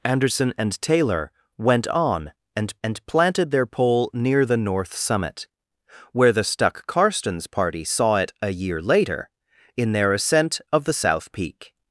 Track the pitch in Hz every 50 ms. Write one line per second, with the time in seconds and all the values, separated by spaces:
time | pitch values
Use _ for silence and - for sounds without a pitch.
0 | _ 131 131 131 135 127 - - 135 127 - - 110 104 95 - - - 160 170
1 | 156 117 92 80 76 - _ _ _ _ _ - - 127 123 120 107 - - 170
2 | 165 135 98 82 78 76 _ _ _ _ _ 110 107 101 - _ - 110 107 -
3 | _ - - 160 170 185 180 - 180 147 143 135 127 117 - - 127 123 120 120
4 | 120 - - 120 117 131 135 139 135 117 123 117 110 101 95 95 92 - - -
5 | - - 113 101 90 76 - - - _ _ _ _ _ _ _ _ _ - -
6 | - _ - 120 127 120 107 110 101 - - - 120 90 - - _ - - 170
7 | 190 214 185 - - 110 90 82 - - - - 92 85 80 82 80 - - -
8 | 120 110 107 98 90 - _ _ 107 101 95 90 95 92 85 80 82 107 160 208
9 | 202 - 82 - - _ _ _ _ _ _ _ _ _ _ - 120 110 107 107
10 | 101 98 98 101 - - 160 156 156 160 - - - _ - 156 143 - 147 -
11 | - 87 80 82 - - - - 90 76 _ _ - - _ _ _ _